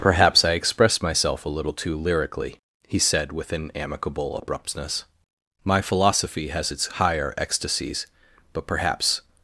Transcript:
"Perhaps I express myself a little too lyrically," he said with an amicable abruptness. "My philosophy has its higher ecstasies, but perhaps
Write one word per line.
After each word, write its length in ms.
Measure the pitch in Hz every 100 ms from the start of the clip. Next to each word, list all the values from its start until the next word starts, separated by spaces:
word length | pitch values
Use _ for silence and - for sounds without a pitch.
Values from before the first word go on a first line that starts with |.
"Perhaps 420 | 98 90 87 -
I 100 | 85
express 460 | 85 - - 113 -
myself 420 | 85 80 76 67
a 100 | 76
little 180 | 76 73
too 220 | - 90
lyrically," 640 | 78 82 82 73 - 64 - _ _ _
he 100 | 95
said 360 | - 82 73
with 180 | 78 -
an 180 | 82 78 -
amicable 640 | 71 71 76 71 71
abruptness. 720 | - - 73 - - 69 - - _ _ _ _ _
"My 160 | 98 95
philosophy 680 | - 92 98 - - - 76
has 220 | 80 78
its 180 | - - -
higher 360 | 90 80 69 -
ecstasies, 680 | 85 - - - 78 71 - _ _ - _
but 160 | 82 -
perhaps 540 | 85 87 - - - _ _